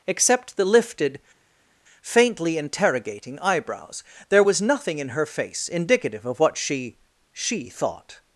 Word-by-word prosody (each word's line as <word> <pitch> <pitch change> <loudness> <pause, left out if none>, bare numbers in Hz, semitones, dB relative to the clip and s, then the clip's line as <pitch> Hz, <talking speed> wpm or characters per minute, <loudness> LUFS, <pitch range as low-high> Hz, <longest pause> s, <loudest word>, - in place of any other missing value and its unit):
Except 250 +7 +3
the 195 - +2
lifted, 230 +4 +2 0.8
faintly 195 -9 +2
interrogating 140 - -2
eyebrows, 195 +1 -3 0.3
there 200 +1 +8
was 200 -2 +3
nothing 205 - -1
in 140 -2 -7
her 155 +3 -2
face - - -5
indicative 170 - -1
of 125 +4 -6
what 155 - +3
she 130 -6 -4 0.3
she - - -4
thought. - - -7
175 Hz, 130 wpm, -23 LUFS, 145-205 Hz, 0.8 s, there